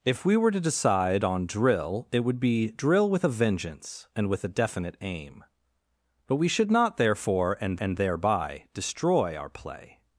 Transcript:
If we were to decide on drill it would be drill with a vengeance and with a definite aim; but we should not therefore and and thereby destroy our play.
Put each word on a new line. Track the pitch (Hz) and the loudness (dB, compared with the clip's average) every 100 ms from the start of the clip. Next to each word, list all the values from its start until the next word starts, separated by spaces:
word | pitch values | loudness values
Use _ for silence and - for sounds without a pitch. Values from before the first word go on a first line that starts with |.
If | 127 127 | -2 0
we | 185 | 2
were | 220 226 | 4 4
to | 196 | 2
decide | 165 - 127 95 92 98 | -2 2 2 4 2 2
on | 101 92 | 2 0
drill | 90 101 127 98 76 101 - | -2 2 2 2 -2 -6 -2
it | 120 | -2
would | 120 123 | 0 0
be | 123 117 110 | 0 2 0
drill | - 139 190 208 | -2 2 2 2
with | 185 | 2
a | 165 | 0
vengeance | 113 113 92 85 73 - - - | 2 0 0 -4 -12 -16 -18 -12
and | - 101 | -4 -2
with | 98 | -2
a | 95 | -2
definite | 101 113 - 87 - | -2 -2 -2 -8 -8
aim; | 95 85 71 69 - _ _ _ _ _ _ _ | -10 -10 -12 -20 -20 _ _ _ _ _ _ _
but | _ 139 | _ 0
we | 170 | 0
should | - 214 | 2 2
not | 226 240 - | 4 2 2
therefore | 113 104 - 92 90 101 | 2 2 0 0 0 0
and | 95 90 | -4 -2
and | 98 92 | -2 0
thereby | 95 82 104 98 76 71 _ | 0 0 0 0 -2 -10 _
destroy | - - - 170 180 92 78 | -10 -10 -2 0 2 0 -6
our | 71 | -12
play. | - - 69 - _ _ | -12 -14 -14 -18 _ _